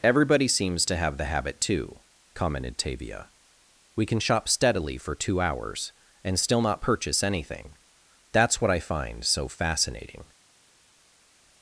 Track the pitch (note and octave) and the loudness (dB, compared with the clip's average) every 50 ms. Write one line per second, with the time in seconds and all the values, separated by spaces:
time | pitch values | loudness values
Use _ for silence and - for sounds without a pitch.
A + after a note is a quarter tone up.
0 | - A#2 B2 C#3+ D3+ C3+ D3+ C3+ C3+ A#2+ - - G2+ F#2 F2 E2 - - F#2 E2 | 4 4 4 4 4 6 4 4 4 2 2 0 0 0 0 0 0 0 0 0
1 | E2+ D#2 C#2+ C#2+ D2+ C#2 D#2+ C#2+ C2 C#2+ - - - - G#2 D2+ A1+ G1+ - - | 0 -2 0 -2 -4 -2 -2 -2 -2 -4 -4 -4 0 0 0 0 0 -6 -10 -18
2 | _ _ _ _ _ _ _ - F#2+ E2 D2 C2+ B1+ B1 B1 - - D2+ B1+ B1+ | _ _ _ _ _ _ _ -2 -2 -2 -2 -2 -6 -6 -6 -4 -4 -4 -6 -6
3 | B1+ A1 G1+ G1+ G1+ - _ _ _ _ _ _ _ _ _ _ _ _ _ - | -10 -12 -12 -14 -16 -18 _ _ _ _ _ _ _ _ _ _ _ _ _ -2
4 | A2 - A#2+ A2 - - A#2+ A2 - - - - C3+ B2 G#2+ F#2+ D#2 D2 C2 B1+ | 0 0 0 0 2 2 2 2 2 0 2 4 4 4 4 2 -2 -2 -6 -6
5 | - - D2 - - - G2 F2+ F2+ E2+ C#2 B1 G#1+ G#1+ - - - - - _ | -6 -6 -6 -4 -2 0 0 2 2 0 -2 -2 -6 -8 -8 -8 -10 -10 -12 _
6 | _ _ _ _ - F#2 F#2+ F#2 - - A#2+ A#2 A#2 G#2+ G2+ - - - A2+ - | _ _ _ _ -4 -2 0 0 2 2 2 4 4 2 0 0 0 0 0 0
7 | - - C#2+ - - G2 G2+ E2+ D2 - - - - D2+ - - _ _ _ _ | 0 -2 -2 0 0 0 0 -2 -4 -6 -12 -12 -12 -18 -20 -20 _ _ _ _
8 | _ _ _ _ _ _ - A2 A#2 A#2 - - A#2 G2+ F2+ E2 - - F2 D2+ | _ _ _ _ _ _ 4 4 6 6 4 0 2 2 2 0 0 -4 -4 -4
9 | C2 A1 A1+ A1+ A#1 - - - C#2 C2 - - E2+ E2 D#2+ - - - A#1 A1 | -4 -6 -10 -6 -2 -2 -2 -2 -2 -6 -6 -4 -2 -2 0 0 0 -2 -2 -12
10 | - - - - - - _ _ _ _ _ _ _ _ _ _ _ _ _ _ | -14 -16 -16 -20 -20 -20 _ _ _ _ _ _ _ _ _ _ _ _ _ _
11 | _ _ _ _ _ _ _ _ _ _ _ _ | _ _ _ _ _ _ _ _ _ _ _ _